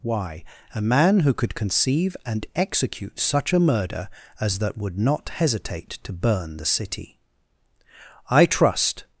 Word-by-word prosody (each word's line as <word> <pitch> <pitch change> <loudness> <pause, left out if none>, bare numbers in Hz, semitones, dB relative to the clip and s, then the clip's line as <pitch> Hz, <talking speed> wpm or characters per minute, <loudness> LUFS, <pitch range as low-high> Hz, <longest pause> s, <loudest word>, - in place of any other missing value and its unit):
Why, 100 -10 -5 0.3
a 110 - -5
man 150 - +4
who 145 -6 +3
could 120 - -3
conceive 135 - +1
and 110 -3 -5
execute 130 - -2
such 145 +5 +1
a 180 - +5
murder 100 - 0 0.3
as 100 -3 -1
that 105 0 -3
would 100 -4 -6
not 135 +9 0
hesitate 150 -10 -3
to - - -9
burn 90 -4 -2
the 75 - -11
city. - - -2 1.1
"I - - +8
trust - - +2
110 Hz, 145 wpm, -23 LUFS, 100-145 Hz, 1.1 s, I